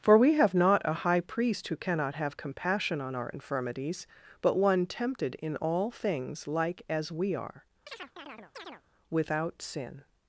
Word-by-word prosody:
For 215 Hz, 0 st, +10 dB
we 260 Hz, +7 st, +8 dB
have 215 Hz, -11 st, +5 dB
not 185 Hz, +3 st, +6 dB
a -, -, +1 dB
high 175 Hz, +2 st, +2 dB
priest 225 Hz, +5 st, -2 dB
who 165 Hz, -, -3 dB
cannot 150 Hz, -5 st, -2 dB
have 145 Hz, -2 st, -3 dB
compassion 175 Hz, +4 st, -2 dB
on 130 Hz, 0 st, -6 dB
our 125 Hz, -1 st, -5 dB
infirmities, 135 Hz, +5 st, -5 dB, 0.3 s
but -, -, +3 dB
one 190 Hz, -2 st, +4 dB
tempted 240 Hz, -, -3 dB
in 155 Hz, -2 st, -4 dB
all 175 Hz, +8 st, -1 dB
things 155 Hz, -, -4 dB
like 165 Hz, +3 st, -2 dB
as 155 Hz, +1 st, -2 dB
we 180 Hz, +3 st, -1 dB
are, -, -, -10 dB, 1.4 s
without 160 Hz, +1 st, -1 dB
sin." -, -, -9 dB
165 Hz, 150 wpm, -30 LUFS, 150-190 Hz, 1.4 s, For